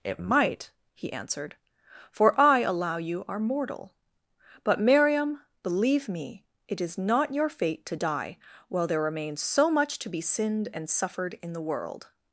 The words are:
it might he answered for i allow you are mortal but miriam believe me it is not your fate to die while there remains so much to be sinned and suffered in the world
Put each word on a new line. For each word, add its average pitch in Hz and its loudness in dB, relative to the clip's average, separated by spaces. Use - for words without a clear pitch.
it - -6
might 190 0
he - -10
answered 143 -10
for - 6
i 277 6
allow 175 -2
you 170 -6
are 196 -6
mortal 233 -4
but - 2
miriam 294 4
believe 226 0
me 160 -8
it - -4
is 170 -4
not 226 0
your 294 0
fate - -4
to - -6
die 151 -4
while 175 -2
there 156 0
remains 156 -4
so 302 4
much 294 0
to - -8
be 165 -4
sinned 214 -2
and 160 -6
suffered 180 -4
in 170 -8
the 165 -6
world 143 -6